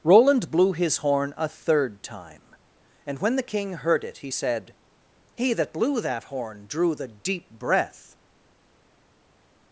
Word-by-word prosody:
Roland 235 - +8
blew 185 +3 +4
his 170 -2 +2
horn 140 -1 0
a 160 - -1
third 150 - 0
time, - - -14 0.5
and 140 -1 -6
when 215 +6 +1
the 265 - 0
King 205 -4 -4
heard 165 -1 +1
it - - -9
he 140 - -10
said, 120 -3 -3 0.6
"He 245 0 +1
that - - -2
blew 255 0 +1
that 120 -2 -3
horn 110 -6 -8
drew 165 +4 +1
the 130 - -7
deep 175 - -5
breath." 115 -1 -2
160 Hz, 150 wpm, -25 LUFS, 135-195 Hz, 0.6 s, Roland